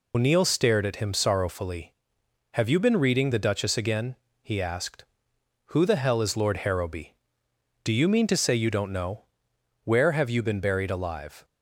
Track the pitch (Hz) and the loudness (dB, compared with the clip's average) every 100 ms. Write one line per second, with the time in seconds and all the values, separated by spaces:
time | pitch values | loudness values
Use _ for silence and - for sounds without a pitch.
0 | _ 120 127 170 185 - 127 107 101 - | _ 0 2 4 2 2 4 4 0 -4
1 | 104 95 120 98 90 - 95 85 82 _ | -4 -2 0 2 0 -4 -8 -8 -12 _
2 | _ _ _ _ _ - 113 170 240 220 | _ _ _ _ _ -2 0 2 2 2
3 | 135 127 139 117 104 101 104 - 110 107 | 2 2 2 0 0 0 -2 -2 -2 -2
4 | 123 127 _ _ - 104 87 87 - - | -4 -10 _ _ -8 -4 -4 -6 -8 -14
5 | _ _ _ _ _ _ _ 147 185 190 | _ _ _ _ _ _ _ 0 2 2
6 | 131 117 107 110 107 98 104 92 87 82 | 0 0 0 0 0 0 -2 -2 -4 -8
7 | 73 _ _ _ _ _ _ _ - 110 | -14 _ _ _ _ _ _ _ -2 2
8 | 170 220 226 185 - 120 113 104 98 95 | 4 2 2 0 2 2 0 0 -2 -4
9 | 90 110 _ _ _ _ _ _ - 113 | -4 -8 _ _ _ _ _ _ 0 2
10 | 156 151 131 120 110 101 98 95 95 92 | 4 2 0 0 0 0 0 0 -2 -4
11 | 90 80 73 - _ _ | -4 -8 -12 -18 _ _